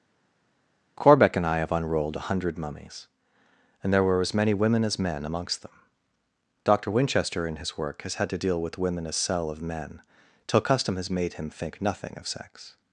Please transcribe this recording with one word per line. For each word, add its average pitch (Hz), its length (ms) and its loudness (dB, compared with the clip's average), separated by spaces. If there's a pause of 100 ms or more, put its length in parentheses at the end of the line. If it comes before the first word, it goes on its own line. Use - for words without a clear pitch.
(1000)
Corbeck 131 380 8
and 87 100 2
I 80 120 2
have 80 120 0
unrolled 80 460 0
a - 40 -6
hundred 87 380 -2
mummies; 76 480 -10 (800)
and 98 80 2
there 98 100 6
were 92 180 4
as 90 140 -2
many 107 180 2
women 113 300 2
as 107 160 -2
men 80 260 -2
amongst 85 380 -6
them. - 80 -18 (960)
Doctor 104 260 4
Winchester 101 560 0
in 78 100 -4
his 82 220 -10
work 73 240 -6
has 95 120 -8
had 98 160 0
to 92 80 -4
deal 87 220 0
with 82 180 -6
women 90 280 0
as 80 80 -6
cell 87 340 -2
of 78 140 -8
men, 80 400 -6 (460)
till 110 120 4
custom 117 360 0
has 90 120 -6
made 90 260 -2
him 78 160 -8
think - 300 -10
nothing - 360 -4
of - 100 -12
sex. - 480 -14 (180)